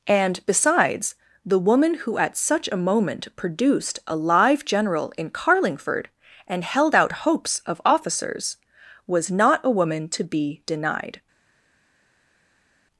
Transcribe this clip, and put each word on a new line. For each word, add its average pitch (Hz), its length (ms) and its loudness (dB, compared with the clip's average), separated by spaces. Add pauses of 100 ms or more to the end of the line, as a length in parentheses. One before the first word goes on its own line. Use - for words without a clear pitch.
And 190 380 2
besides 226 680 0 (300)
the 190 140 0
woman 262 360 2
who 220 220 -6
at 165 200 -2
such - 340 -2
a 202 60 -4
moment 185 580 -2
produced 190 720 -2
a 160 80 -4
live 175 500 4
General 196 520 -2
in 160 120 -6
Carlingford, 311 800 0 (380)
and 180 160 -4
held 285 300 2
out 185 300 4
hopes - 420 0
of 170 200 -6
officers, - 720 0 (500)
was 175 240 0
not 214 320 4
a 262 80 2
woman 160 380 0
to - 140 -6
be 151 420 -4
denied. - 560 -6 (1800)